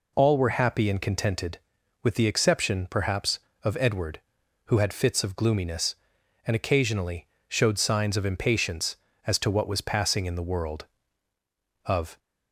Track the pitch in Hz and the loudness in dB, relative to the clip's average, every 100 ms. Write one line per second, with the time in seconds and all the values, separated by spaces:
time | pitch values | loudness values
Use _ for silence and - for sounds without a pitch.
0 | _ - 139 143 123 - 123 - 104 98 | _ 2 4 4 2 2 2 2 0 0
1 | - 95 107 92 87 - _ _ _ _ | -2 0 -2 -2 -6 -8 _ _ _ _
2 | 120 - 107 - - 170 - 95 92 107 | -2 2 2 4 2 2 0 -2 -2 -2
3 | 98 101 - - _ _ 110 - 127 98 | -2 -2 -2 -6 _ _ -4 0 0 0
4 | 80 78 _ _ _ _ - 110 104 - | -6 -8 _ _ _ _ 0 2 2 2
5 | 127 - 104 92 110 107 85 85 - - | 0 0 -4 0 0 0 -2 -4 -6 -6
6 | _ _ _ _ - 113 - 139 113 107 | _ _ _ _ -4 -2 2 2 2 -2
7 | 87 87 _ _ _ - 117 101 - 107 | -4 -6 _ _ _ 2 2 2 0 0
8 | 104 101 98 92 127 113 - 82 - - | 0 0 -2 -2 0 0 -2 -4 -6 -8
9 | _ _ - 104 113 101 98 98 - 107 | _ _ -4 0 0 0 -2 -4 -2 -2
10 | 101 107 90 87 87 90 80 78 - _ | 0 -2 -2 -4 -4 -4 -4 -8 -12 _
11 | _ _ _ _ _ _ _ _ - 92 | _ _ _ _ _ _ _ _ -2 -2
12 | 82 - _ _ _ | -2 -12 _ _ _